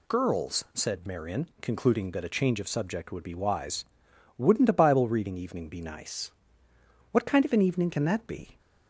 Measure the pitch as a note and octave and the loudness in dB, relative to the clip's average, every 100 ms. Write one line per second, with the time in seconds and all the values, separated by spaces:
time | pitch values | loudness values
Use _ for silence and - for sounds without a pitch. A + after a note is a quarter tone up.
0 | _ A#3 C4 G2+ B1+ - - - - F#2+ | _ 0 2 0 -2 -6 -6 -6 -4 -4
1 | F#2+ F2+ D#2+ G2+ E3 _ - A2 B2+ A2 | -6 -8 -4 -4 -6 _ -6 2 2 2
2 | F#2+ F2 E2+ - C3+ A2 G2 A#2+ F#2+ F2+ | -2 -6 -6 -2 0 0 -4 -6 -6 -8
3 | - F#2 F2+ F2 G2+ F#2 C#2+ - - _ | -8 -10 -8 -4 -2 -2 -4 -10 -10 _
4 | _ _ _ - C3 A3 A#3 F3+ D#3 C3+ | _ _ _ 0 2 6 4 6 6 6
5 | A#2+ A2+ G2+ F#2 F2+ F2+ D#2+ F2 E2 D#2 | 4 0 -2 -4 -6 -8 -10 -10 -10 -10
6 | - - - _ _ _ _ _ _ _ | -12 -12 -12 _ _ _ _ _ _ _
7 | _ A#3 - C#4 C#4+ A3 F#3 F3 F3 D3 | _ 0 4 2 4 4 4 2 0 0
8 | D3+ A3 - - - - _ _ | 0 0 -4 -12 -12 -20 _ _